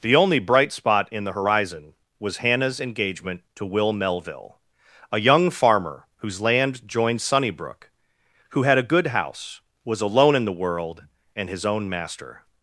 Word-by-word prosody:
The 120 +5 +4
only 170 -3 +5
bright 130 +3 +3
spot 100 -3 +1
in 105 -2 -7
the 95 - -6
horizon 100 -6 -2 0.3
was 100 -4 -5
Hannah's 125 +2 +1
engagement 95 -6 -5 0.2
to 105 - -8
Will 105 +2 0
Melville, 95 -4 -6 0.5
a 105 - -1
young 150 +10 +5
farmer 105 - +1
whose 105 -2 -9
land 125 +1 +1
joined 115 +1 -1
Sunnybrook, 135 -3 -2 0.6
who 135 - 0
had 135 -1 +5
a - - +2
good 165 +5 +2
house, 125 - -5 0.2
was 110 -1 -5
alone 135 +8 +5
in 120 - 0
the 100 - -3
world, 85 -2 -6 0.3
and 100 -3 -6
his 95 +1 -8
own 105 -1 -2
master. 85 -3 -9
105 Hz, 160 wpm, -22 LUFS, 95-130 Hz, 0.6 s, only